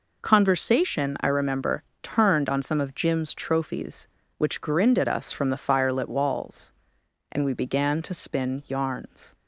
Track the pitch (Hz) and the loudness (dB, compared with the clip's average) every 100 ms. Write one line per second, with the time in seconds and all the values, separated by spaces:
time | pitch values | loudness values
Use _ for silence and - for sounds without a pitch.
0 | _ _ - 208 196 180 - 247 359 - | _ _ 2 4 6 2 2 2 2 -2
1 | 139 139 143 143 143 135 131 - _ _ | -2 -2 0 0 0 0 -2 -4 _ _
2 | - - 214 156 135 139 - 151 139 - | -4 2 4 4 2 -2 -2 -2 -2 -2
3 | 165 165 156 - - 165 156 - - - | 0 0 -2 -6 -2 -2 0 -6 -6 -10
4 | - _ _ _ 151 - - 151 226 226 | -16 _ _ _ -2 -2 -2 2 4 4
5 | 123 123 - - 135 131 - 135 131 131 | 2 -2 -4 -2 0 0 2 2 2 0
6 | - 127 139 - - - - _ _ _ | -2 0 0 -2 -6 -14 -20 _ _ _
7 | _ _ _ - 143 127 127 139 143 156 | _ _ _ -2 0 -2 0 2 2 0
8 | - 180 - 139 131 135 - 135 135 127 | -2 -6 -2 -2 -2 -4 -4 -2 -2 -4
9 | - - - _ | -10 -18 -20 _